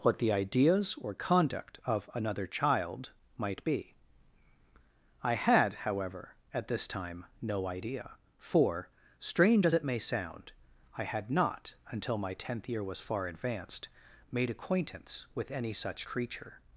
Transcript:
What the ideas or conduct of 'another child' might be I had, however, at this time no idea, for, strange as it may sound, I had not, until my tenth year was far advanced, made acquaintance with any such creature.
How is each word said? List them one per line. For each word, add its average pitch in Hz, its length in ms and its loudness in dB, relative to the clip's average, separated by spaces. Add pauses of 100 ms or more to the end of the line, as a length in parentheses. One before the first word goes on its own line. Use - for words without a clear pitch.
What 117 140 6
the 110 140 2
ideas 131 680 4
or 104 140 -6
conduct - 720 2
of 107 300 0
'another 104 320 -2
child' 117 640 0 (260)
might 101 260 -4
be 139 300 -2 (1300)
I 120 140 0
had, 123 500 4
however, 95 500 -4 (160)
at 117 180 -4
this 117 180 0
time 87 400 -6 (120)
no 101 280 -2
idea, 104 500 -6 (220)
for, 95 500 2 (300)
strange 190 480 6
as 160 100 4
it 165 140 2
may 123 120 0
sound, 87 540 -4 (460)
I 113 60 -4
had 107 260 -4
not, 151 460 -2 (120)
until 113 300 -2
my 95 160 -4
tenth 113 340 -6
year 113 160 -2
was 95 160 -6
far 98 260 -2
advanced, 92 600 -6 (420)
made 123 200 0
acquaintance - 840 -4
with 113 160 -4
any 117 220 -4
such - 360 -4
creature. - 580 -8 (140)